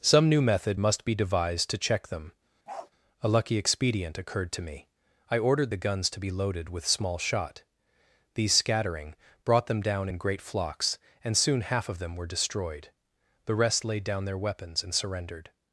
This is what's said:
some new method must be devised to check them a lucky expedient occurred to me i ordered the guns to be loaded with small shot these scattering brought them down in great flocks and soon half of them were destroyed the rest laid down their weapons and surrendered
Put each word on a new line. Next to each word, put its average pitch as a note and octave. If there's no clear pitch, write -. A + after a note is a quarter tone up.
some D#3
new D3+
method G#2
must G#2
be A2+
devised F2+
to -
check -
them E2
a A2+
lucky A2+
expedient G2+
occurred F#2
to -
me D#2
i A#2
ordered C3
the G#2
guns F#2+
to F#2
be F#2+
loaded F#2
with F2
small F2+
shot -
these G#2+
scattering F2
brought A#2
them A2
down G2
in F#2+
great G2
flocks -
and A2+
soon C#3
half A#2
of F2+
them E2+
were F2
destroyed E2+
the A2
rest A2+
laid G#2+
down G2
their G2
weapons F#2+
and F#2
surrendered F2